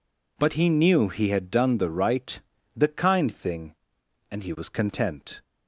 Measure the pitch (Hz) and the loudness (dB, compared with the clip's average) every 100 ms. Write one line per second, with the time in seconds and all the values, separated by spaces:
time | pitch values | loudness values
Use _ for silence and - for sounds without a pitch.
0 | _ _ _ _ 151 151 170 151 170 170 | _ _ _ _ 0 2 2 4 4 4
1 | 101 101 101 101 92 117 127 117 90 82 | 2 0 0 0 0 0 2 0 0 0
2 | 104 123 - - _ _ _ - 151 - | 0 -2 -6 -14 _ _ _ -2 -2 2
3 | 185 190 135 - 92 85 80 _ _ _ | 2 2 0 -2 -6 -6 -10 _ _ _
4 | _ _ _ 104 92 78 80 - 104 - | _ _ _ -10 -8 -8 -6 -4 -4 -2
5 | 104 71 - - _ _ | -4 -4 -16 -18 _ _